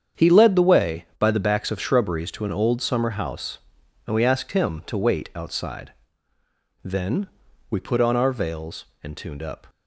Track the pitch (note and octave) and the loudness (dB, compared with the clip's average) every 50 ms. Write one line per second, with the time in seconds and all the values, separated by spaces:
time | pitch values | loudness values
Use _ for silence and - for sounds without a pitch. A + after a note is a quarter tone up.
0 | _ _ _ - E3+ E3+ E3+ G3+ A3+ A3 F#3+ F3 F3+ F3+ F3+ C3+ G2+ E2+ D#2+ E2 | _ _ _ 2 4 6 8 8 8 8 6 4 4 6 4 4 4 0 -4 -6
1 | - _ _ _ G#2+ A2 G#2+ G#2+ F#2 G#2 G#2 G#2 - - G#2+ F#2+ - - C3 B2+ | -10 _ _ _ 0 2 2 2 2 2 0 0 -2 -4 -6 -6 -2 2 2 2
2 | A2 F#2+ E2+ D#2+ E2 E2 - - A2 G2+ F2 F#2+ G#2+ A#2 B2 A#2+ - - B2+ A#2 | 2 0 -4 -4 -4 -8 -8 -6 -6 -4 -2 0 0 0 0 0 -2 -2 -2 -2
3 | A#2 A2+ G2+ G#2 F#2 D2+ - - - - - - _ _ _ _ _ _ _ _ | -2 -2 -4 -4 -6 -6 -6 -8 -10 -12 -12 -14 _ _ _ _ _ _ _ _
4 | _ - G#2+ A2 A#2 B2+ C3 - - - - G3 D#3 F2+ E2 D#2 - - - G2+ | _ -4 0 0 2 2 0 -2 -4 -4 -2 -2 -2 -2 -4 -8 -8 -6 -4 0
5 | G2+ A#2+ G2+ D#2+ - - - E2+ E2 - - - - D2 A#1+ - - - _ _ | 0 0 0 0 -4 -8 -10 -10 -10 -8 -8 -8 -8 -8 -10 -10 -14 -18 _ _
6 | _ _ _ _ _ _ _ _ _ _ _ _ _ _ _ _ _ F#2+ F#2 F#2 | _ _ _ _ _ _ _ _ _ _ _ _ _ _ _ _ _ -4 -4 -2
7 | F2+ F#2+ A#2 F#3 G3+ - _ _ _ - _ _ _ _ A2+ F#2+ - - B2+ A#2 | -2 0 -2 -2 -4 -6 _ _ _ -20 _ _ _ _ -4 -4 -2 -2 0 2
8 | A#2+ A#2+ A#2+ A#2+ B2+ C3+ B2+ A2+ F#2+ D#2+ E2 D#2+ D#2+ D#2+ - - - _ _ _ | 2 2 2 2 0 0 0 -2 -4 -4 -4 -6 -8 -10 -12 -14 -18 _ _ _
9 | - D#2 D2+ - - F2 D2 C#2+ D#2+ D#2 - - - - _ _ _ | -12 -12 -12 -10 -10 -10 -8 -8 -8 -8 -10 -12 -16 -20 _ _ _